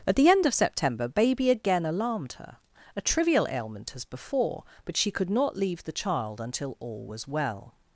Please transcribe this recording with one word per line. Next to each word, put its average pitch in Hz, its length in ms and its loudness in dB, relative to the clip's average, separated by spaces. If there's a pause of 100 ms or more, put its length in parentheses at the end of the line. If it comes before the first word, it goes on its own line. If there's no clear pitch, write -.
At 196 80 2
the 285 140 8
end 381 160 6
of 269 80 2
September 120 540 0
baby 254 420 2
again 190 360 2
alarmed 196 480 -4
her. - 240 -16 (380)
A 202 60 -6
trivial 320 480 2
ailment 110 460 -6
as 127 80 -10
before, - 600 -4 (200)
but - 140 -6
she - 140 0
could 180 180 -2
not 247 260 0
leave 185 280 -2
the - 80 -8
child 113 500 -4
until 123 380 -6
all 107 260 -10
was 107 220 -10
well. 131 460 -4 (220)